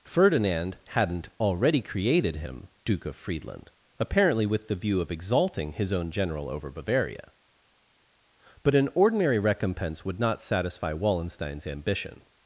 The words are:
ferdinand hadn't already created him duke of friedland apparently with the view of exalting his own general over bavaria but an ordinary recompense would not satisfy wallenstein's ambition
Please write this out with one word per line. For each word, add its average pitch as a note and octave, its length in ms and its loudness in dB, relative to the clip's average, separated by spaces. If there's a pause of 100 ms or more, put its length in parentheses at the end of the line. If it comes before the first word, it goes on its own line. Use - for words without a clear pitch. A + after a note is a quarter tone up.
ferdinand G#2 720 2 (120)
hadn't F2 400 -2 (100)
already A2 420 2
created G2+ 560 0
him C2+ 300 -8 (180)
duke G2 200 0
of D2 100 -8
friedland - 560 -8 (280)
apparently C#3 460 2
with G#2 220 -2
the G#2 80 0
view F#2+ 240 0
of D#2+ 120 -2
exalting F2+ 640 -2
his G2 200 -2
own E2+ 180 -2
general D#2+ 380 -4
over C#2+ 200 -6
bavaria D#2 600 -4 (1300)
but C#3 120 4
an C#3 180 6
ordinary F#3 460 4
recompense F#2+ 640 0
would F#2+ 160 -4
not A2+ 220 0
satisfy F2 520 -2
wallenstein's E2+ 720 -2
ambition D2 560 -4 (240)